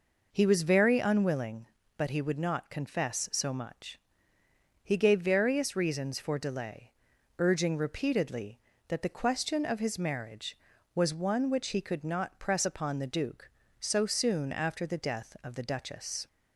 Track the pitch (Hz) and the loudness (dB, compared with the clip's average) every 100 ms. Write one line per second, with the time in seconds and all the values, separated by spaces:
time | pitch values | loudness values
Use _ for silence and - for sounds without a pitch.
0 | _ _ _ - 202 190 160 190 220 247 | _ _ _ 2 6 6 6 6 6 4
1 | - 208 190 143 113 113 113 _ _ - | 4 4 4 2 -2 -8 -14 _ _ -4
2 | 143 147 143 143 175 143 - - 139 - | -2 0 -2 -2 -2 -2 -4 -8 -6 -2
3 | 135 - - - 143 131 113 - - - | -2 -4 -4 -4 -2 -4 -8 -12 -18 -18
4 | _ _ _ _ _ _ _ _ - 196 | _ _ _ _ _ _ _ _ -2 4
5 | 214 202 175 190 226 277 269 185 170 143 | 6 6 4 4 4 2 -2 0 0 0
6 | 135 127 - 147 143 131 113 - 117 _ | -4 -4 -4 -2 -2 -4 -6 -10 -20 _
7 | _ _ _ - 175 175 170 156 151 - | _ _ _ 0 2 4 2 0 -2 0
8 | 277 240 143 123 104 110 _ _ _ 160 | 0 2 0 -4 -8 -14 _ _ _ -4
9 | 180 - 240 262 - 302 302 220 220 185 | -4 0 0 0 -2 -2 0 0 -2 0
10 | 175 135 113 110 - - _ _ _ - | -2 -2 -8 -12 -14 -14 _ _ _ 0
11 | 170 160 185 226 269 262 - 202 - 165 | 0 2 -2 0 0 0 -2 -4 -2 -4
12 | 156 175 190 _ - 190 185 - 147 143 | -2 -4 -4 _ 0 0 0 -2 -4 -2
13 | 135 165 131 - - _ _ _ - 214 | -2 -2 -2 -6 -20 _ _ _ -2 0
14 | 214 - 240 175 139 - 160 - 165 170 | 0 0 2 2 -2 -2 -4 -2 -4 -2
15 | 147 113 - - 131 123 120 131 - 113 | -2 -4 -8 -14 -10 -8 -6 -6 -6 -12
16 | - - - _ _ | -8 -8 -8 _ _